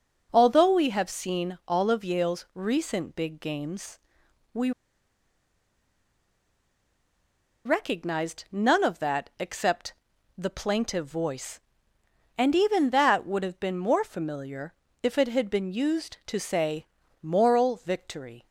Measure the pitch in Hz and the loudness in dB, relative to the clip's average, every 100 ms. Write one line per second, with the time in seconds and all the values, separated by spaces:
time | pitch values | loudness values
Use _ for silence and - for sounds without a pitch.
0 | _ _ _ 226 240 294 370 370 277 202 | _ _ _ 6 8 8 6 4 2 0
1 | 185 - 185 180 175 180 - 175 202 233 | -4 -6 -4 -4 -4 -8 -2 0 2 0
2 | 196 175 175 175 - 185 196 277 320 202 | 0 0 0 -2 -10 -8 -2 -2 -2 -6
3 | 151 - 160 156 156 151 147 196 - - | -6 -6 -6 -6 -8 -6 -6 -8 -12 -18
4 | _ _ _ _ _ 220 254 247 _ _ | _ _ _ _ _ -4 -4 -4 _ _
5 | _ _ _ _ _ _ _ _ _ _ | _ _ _ _ _ _ _ _ _ _
6 | _ _ _ _ _ _ _ _ _ _ | _ _ _ _ _ _ _ _ _ _
7 | _ _ _ _ _ _ 240 359 - 185 | _ _ _ _ _ _ -2 -2 0 -6
8 | 170 160 165 - - 196 220 359 320 170 | -4 -4 -4 -8 -10 0 2 4 2 0
9 | 147 143 - - 190 - 202 175 - _ | -2 -4 -6 -10 -10 0 0 0 -6 _
10 | _ _ _ - 185 - 202 208 226 185 | _ _ _ -8 -8 -4 -2 -2 -2 -4
11 | 143 165 165 131 - - _ _ _ _ | -6 -4 -4 -4 -12 -16 _ _ _ _
12 | _ _ _ - 262 330 415 415 269 262 | _ _ _ 0 2 4 4 4 2 4
13 | 285 202 - 196 190 180 190 185 185 339 | 4 2 0 -4 -4 -4 -4 -2 0 0
14 | 427 185 156 147 139 135 151 _ _ _ | 0 -6 -6 -6 -10 -10 -12 _ _ _
15 | 247 285 247 240 208 202 190 196 294 320 | -2 0 2 0 0 -2 -2 -2 0 0
16 | - - - 202 - 180 156 156 - _ | -4 -16 -6 -6 -2 -2 0 -4 -10 _
17 | _ _ 156 175 233 240 254 214 170 180 | _ _ -2 2 4 4 2 -2 -4 -6
18 | - 160 127 120 _ | -6 -14 -14 -18 _